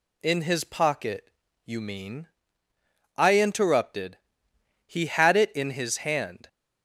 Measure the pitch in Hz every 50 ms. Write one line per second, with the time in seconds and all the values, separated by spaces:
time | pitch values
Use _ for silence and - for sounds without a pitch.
0 | _ _ _ _ - 160 170 175 151 165 175 160 - _ - - 170 151 143 -
1 | - 113 101 - _ _ _ _ _ _ _ _ _ - 113 113 110 104 101 98
2 | 95 98 117 143 165 _ _ _ _ _ _ _ _ _ _ _ _ _ _ _
3 | _ _ _ - 156 185 202 202 208 208 202 - 208 175 151 120 110 _ - 101
4 | 95 92 95 _ _ _ _ _ _ _ _ _ _ _ _ _ _ _ - 170
5 | 165 143 - - 160 170 180 208 214 - - 143 139 139 123 131 127 117 - -
6 | - 151 151 143 110 90 90 - - _ _ _ _ _ _ _